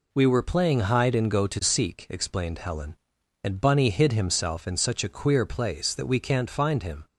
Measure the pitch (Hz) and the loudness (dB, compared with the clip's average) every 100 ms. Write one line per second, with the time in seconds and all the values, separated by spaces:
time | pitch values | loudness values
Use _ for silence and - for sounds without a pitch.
0 | _ 135 135 123 - 170 175 131 98 123 | _ 2 4 4 2 0 2 2 2 4
1 | 123 120 110 104 98 104 - - 92 - | 4 2 2 2 0 -2 -2 0 -2 -6
2 | - 92 - 98 85 82 90 78 76 - | -12 -8 -6 -4 -4 -6 -6 -8 -8 -14
3 | _ _ _ _ 101 95 139 143 127 95 | _ _ _ _ -6 0 2 4 2 4
4 | 151 110 92 - 87 82 - 92 - - | 2 2 0 -2 -2 -6 -6 -4 -2 -2
5 | 104 - 147 139 107 - 117 73 - - | -6 -2 0 2 0 -2 -4 -4 -6 -4
6 | 131 127 - 131 123 - 147 143 90 76 | -2 -2 0 -2 -2 -2 0 0 -4 -10
7 | - | -12